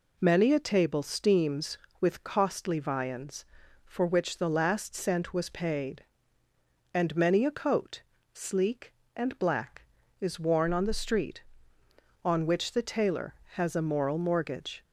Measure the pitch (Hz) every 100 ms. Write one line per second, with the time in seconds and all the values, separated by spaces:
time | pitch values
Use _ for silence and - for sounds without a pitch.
0 | _ _ 180 175 233 294 - 202 165 151
1 | - - 214 190 156 143 - - - _
2 | 180 - - 208 196 - - 160 143 135
3 | 127 123 143 - - - - - _ -
4 | 175 175 175 - 170 156 165 208 - -
5 | - 175 175 180 170 - 170 147 135 -
6 | _ _ _ _ _ _ _ _ _ 180
7 | 170 156 170 190 277 294 294 196 - -
8 | _ _ _ - - 190 190 247 - _
9 | _ - 247 - 180 131 123 - _ _
10 | _ _ 185 - 160 160 165 175 202 220
11 | - 220 160 - - - - _ _ _
12 | _ _ 180 165 160 170 - 240 233 -
13 | 202 156 - - - - 170 170 156 147
14 | 139 160 175 170 151 123 - - _